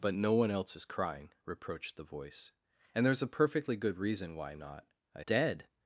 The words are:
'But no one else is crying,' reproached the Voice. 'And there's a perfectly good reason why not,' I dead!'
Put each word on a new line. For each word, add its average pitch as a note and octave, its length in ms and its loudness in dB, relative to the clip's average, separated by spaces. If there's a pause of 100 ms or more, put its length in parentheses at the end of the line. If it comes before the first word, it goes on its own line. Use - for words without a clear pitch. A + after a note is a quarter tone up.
'But G2+ 140 2
no G#2 180 4
one A2+ 180 6
else G2 240 0
is - 80 -6
crying,' D2+ 480 -4 (140)
reproached F2 500 -8
the D#2+ 80 -12
Voice. D2 480 -10 (440)
'And A#2 100 4
there's C3 160 4
a C3+ 60 0
perfectly D3 500 2
good G2 220 0
reason F#2+ 380 -2
why D2 180 -6
not,' D2 320 -12 (260)
I D2+ 120 -12
dead!' B2 420 2 (180)